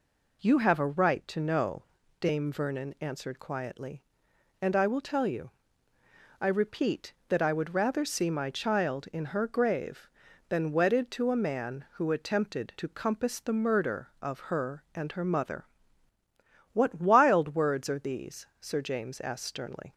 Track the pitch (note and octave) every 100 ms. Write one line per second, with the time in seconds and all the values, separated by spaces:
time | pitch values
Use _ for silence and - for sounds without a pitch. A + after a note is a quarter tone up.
0 | _ _ _ _ G3+ C#4+ A3 D#3 C#3+ D3
1 | F3+ C#3 - E3 D#3 D#3+ G#2+ - _ _
2 | _ _ E3+ D3+ D3 C#3+ C#3+ C3+ C#3 -
3 | D3+ C3 C3 C3 - C3+ B2+ - C3+ D3
4 | _ _ _ _ _ _ F#3+ G3 G3+ C4
5 | - C#4+ B3 A#2 - _ _ _ _ _
6 | _ - - - F#3+ G3 G#3 - B3+ C3+
7 | - _ _ F3 D#3 D#3 D#3+ F3+ A3 C#4
8 | D4 - E3+ D3+ C#3 - A3+ G#3+ E3 C3+
9 | - D#3+ D3 G3+ A3 A#3+ A#3+ D#3 E2+ -
10 | - _ - - _ E3+ D#3+ D3+ F3+ A#3+
11 | B3+ - B3 B3 F3+ C3 A#2 C3+ - -
12 | D#3+ D#3 - G#3 G#3 C3+ A2 - D#3+ -
13 | A3+ A3 B3 - - A3 A3+ G#3+ C3+ G2+
14 | - _ C#3 C3+ - E3 B2+ D3 _ -
15 | D3+ - F3+ D#3+ C3 - - _ _ _
16 | _ _ _ _ _ _ _ G#3 C4 D#3+
17 | F3+ A3+ C#4+ F#3 D3+ D3+ D3+ C#3 C#3 C#3+
18 | C#3 B2+ - - - _ - D3+ C#3 B2+
19 | A#2 C3+ - B2 - - B2 - -